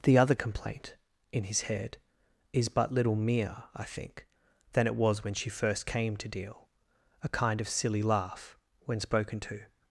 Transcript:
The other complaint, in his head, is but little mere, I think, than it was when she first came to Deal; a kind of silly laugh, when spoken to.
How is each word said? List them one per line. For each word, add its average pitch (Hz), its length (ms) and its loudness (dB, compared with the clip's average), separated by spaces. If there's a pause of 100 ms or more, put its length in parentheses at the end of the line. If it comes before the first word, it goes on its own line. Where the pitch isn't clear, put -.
The 131 140 8
other 131 180 6
complaint, - 600 -8 (360)
in 113 120 -2
his 98 180 -2
head, 107 360 -4 (560)
is 120 160 2
but 117 220 2
little 120 240 4
mere, 110 480 0 (120)
I - 80 -8
think, - 420 -12 (480)
than 117 140 4
it 113 80 0
was 110 280 2
when 104 100 -4
she - 160 -6
first - 360 -2
came 110 320 -2
to - 100 -10
Deal; 98 400 -10 (540)
a 160 80 -4
kind 110 320 0
of 110 80 -4
silly 107 320 0
laugh, 104 560 0 (280)
when 113 140 -2
spoken 107 420 0
to. 104 200 -10 (300)